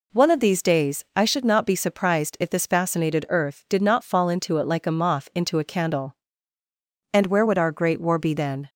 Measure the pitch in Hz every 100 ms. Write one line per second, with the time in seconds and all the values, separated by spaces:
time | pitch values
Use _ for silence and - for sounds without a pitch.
0 | _ 214 302 330 220 185 - 165 143 143
1 | - 190 220 294 240 214 220 185 175 -
2 | 185 165 151 - 175 180 - 180 180 180
3 | 160 156 - 175 143 - _ 196 202 233
4 | - 185 175 180 - 160 131 165 175 160
5 | 175 143 - 175 175 160 151 185 165 147
6 | 135 _ _ _ _ _ _ _ _ _
7 | _ 202 196 202 226 185 165 151 170 165
8 | 170 165 160 151 143 135 139